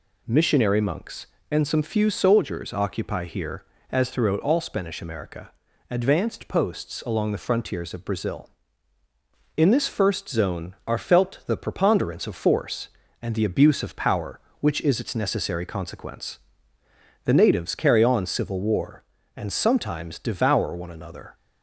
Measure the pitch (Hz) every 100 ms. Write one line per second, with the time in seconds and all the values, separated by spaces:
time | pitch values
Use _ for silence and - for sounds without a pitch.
0 | _ _ - 127 165 143 107 104 104 76
1 | - - - _ _ 151 147 156 147 208
2 | 214 - 190 208 156 92 - 98 101 -
3 | 110 101 87 104 78 80 _ _ _ 131
4 | 127 - 107 95 123 165 - 104 85 -
5 | 85 80 - - - _ _ _ _ 123
6 | 120 151 226 - - 180 101 - - -
7 | - 110 107 101 - 117 - 92 85 90
8 | - 95 101 80 - _ _ _ _ _
9 | _ _ _ _ _ - 165 269 - -
10 | 196 196 - 117 98 85 85 - - 117
11 | - 180 185 - - 110 - - 196 214
12 | 90 85 - 95 - 104 - - - _
13 | _ _ 120 110 104 92 151 143 95 -
14 | - 92 80 - _ _ 147 143 151 123
15 | 117 113 104 104 - 85 87 101 92 -
16 | - - - - _ _ _ _ _ _
17 | _ _ - 139 214 92 85 - 151 113
18 | 117 120 92 - 98 95 104 101 82 -
19 | _ _ _ - 104 - 220 262 - 82
20 | 85 - - 95 131 135 78 87 87 82
21 | 80 76 - _ _ _